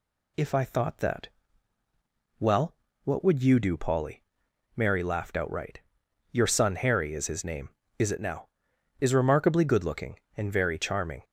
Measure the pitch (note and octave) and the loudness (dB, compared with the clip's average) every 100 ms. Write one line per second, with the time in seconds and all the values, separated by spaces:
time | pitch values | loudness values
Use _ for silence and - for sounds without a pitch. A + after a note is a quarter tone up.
0 | _ _ _ - D3 C3+ C3 B2+ C3+ - | _ _ _ -6 -2 0 0 -2 -2 -2
1 | - - - _ _ _ _ _ _ _ | -4 -4 -12 _ _ _ _ _ _ _
2 | _ _ _ _ G#2+ G#2 D#3+ _ _ _ | _ _ _ _ 2 2 2 _ _ _
3 | - C#3 F#3+ C#3+ C3 B2+ G2+ E2 - E2 | -4 0 2 4 4 4 4 -2 -2 -2
4 | D2+ - _ _ _ _ _ - G#2+ F#2+ | -4 -12 _ _ _ _ _ -2 0 0
5 | F2 E2+ - E2+ D#2 F2 C#2 - _ _ | -2 -4 -4 -6 -6 -8 -10 -18 _ _
6 | _ _ _ A#2+ A2 - G#2+ F2+ B2+ A2 | _ _ _ 0 2 4 2 0 0 0
7 | D2+ D2+ - D#2 F2 D2 C#2+ _ _ _ | -2 -6 -6 -6 -6 -8 -10 _ _ _
8 | G#2+ - G2 D2+ - _ _ _ _ _ | -2 -2 -6 -8 -14 _ _ _ _ _
9 | C3 C3 B2+ C#3+ E3+ E3 D#3 A2+ E2 D2 | 2 4 4 4 4 2 2 2 0 -6
10 | B1+ - _ - G#2 F#2+ F2+ D#2+ - G2 | -10 -14 _ -8 -2 0 0 -2 -4 -4
11 | E2+ C2 _ | -4 -8 _